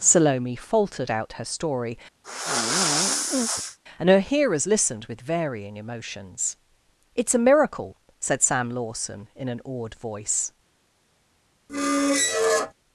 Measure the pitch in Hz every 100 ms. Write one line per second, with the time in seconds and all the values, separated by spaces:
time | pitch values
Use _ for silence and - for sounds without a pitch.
0 | - 180 151 131 123 120 - 220 202 -
1 | 127 110 107 - 117 - 165 127 120 120
2 | - _ - - - 120 117 160 170 147
3 | 196 269 - 269 226 - - - - -
4 | 170 196 190 285 277 156 170 214 - 110
5 | - 113 123 170 156 117 101 104 110 117
6 | - 101 95 87 - - _ _ _ _
7 | _ - 240 240 240 294 254 - 95 -
8 | _ _ - 135 - 135 120 123 113 113
9 | - 101 101 - 131 120 135 131 113 -
10 | 117 104 110 - - _ _ _ _ _
11 | _ _ _ _ _ _ _ 277 277 285
12 | 277 277 285 - - - - _ _